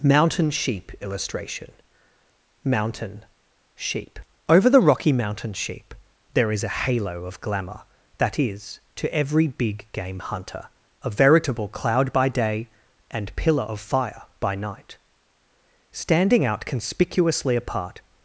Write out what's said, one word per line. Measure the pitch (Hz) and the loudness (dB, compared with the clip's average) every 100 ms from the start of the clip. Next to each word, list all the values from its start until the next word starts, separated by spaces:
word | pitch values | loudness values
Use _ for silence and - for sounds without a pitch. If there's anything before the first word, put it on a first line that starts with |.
Mountain | 143 143 160 - 156 | 6 6 4 2 0
Sheep | - - 98 - - | 0 -4 -4 -8 -12
Illustration: | 104 95 - - - - - _ _ _ _ _ _ _ _ _ | -8 -8 -6 -8 -8 -12 -12 _ _ _ _ _ _ _ _ _
MOUNTAIN | 135 120 110 - 101 101 - _ _ _ _ | 0 0 0 -6 -10 -12 -20 _ _ _ _
SHEEP | _ - - - - - _ - | _ -6 -6 -8 -18 -18 _ 4
Over | 170 226 | 6 8
the | 262 | 8
Rocky | 165 135 160 | 8 4 2
Mountain | 127 107 107 110 | 2 -2 -6 -8
sheep | 101 - - _ - _ _ _ | -8 -8 -10 _ -20 _ _ _
there | 139 110 | 0 2
is | 107 | 0
a | 104 | -4
halo | - - 120 98 87 | -4 -2 -2 -2 -6
of | 90 - | -10 -8
glamour | 107 101 92 104 - _ _ - | -4 -4 -4 -12 -18 _ _ -2
that | 113 - | 0 2
is | 123 101 - - _ | 0 -2 -14 -18 _
to | - 156 | -6 -2
every | 156 139 151 | -2 2 2
big | 160 - 117 104 - | 2 0 -4 -4 -10
game | - 92 95 | -8 -8 -8
hunter | - 95 92 - - _ _ _ | -6 -8 -8 -12 -14 _ _ _
a | 123 | -6
veritable | 104 139 160 156 113 104 | 4 6 6 4 -4 -6
cloud | - 123 117 131 | -4 0 2 2
by | 139 135 | 2 2
day | 127 110 107 117 _ _ _ _ | 2 0 -2 -8 _ _ _ _
and | 117 101 | -6 -6
pillar | - 165 147 | 0 2 2
of | 110 107 | -2 -8
fire | - 135 117 - - _ | -2 -2 -2 -8 -20 _
by | 101 | -4
night. | 98 104 98 - - _ _ _ _ _ _ _ _ _ | -2 -6 -8 -16 -20 _ _ _ _ _ _ _ _ _
Standing | - - 165 190 233 | -14 0 2 4 4
out | 123 104 - | 2 -2 -4
conspicuously | 123 - - 175 - 170 - 135 120 | -6 -6 -2 0 2 0 0 0 0
apart | - 104 90 - _ _ | -2 -6 -6 -12 _ _